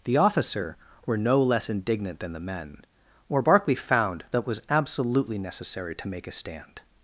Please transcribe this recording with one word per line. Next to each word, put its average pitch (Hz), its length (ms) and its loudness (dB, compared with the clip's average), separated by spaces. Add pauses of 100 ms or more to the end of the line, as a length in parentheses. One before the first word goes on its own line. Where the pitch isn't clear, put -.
The 123 140 2
officer 139 600 2 (280)
were 113 120 0
no 120 240 4
less 123 280 2
indignant 101 500 -2
than 87 140 -8
the 82 60 -8
men, 82 460 -10 (440)
or 143 120 2
Barclay 156 360 4
found 92 560 0
that 123 80 2
it 110 60 -6
was 110 240 -4
absolutely 127 680 0
necessary 90 580 -6
to - 120 -8
make 90 200 -8
a 92 40 -10
stand. - 500 -10 (220)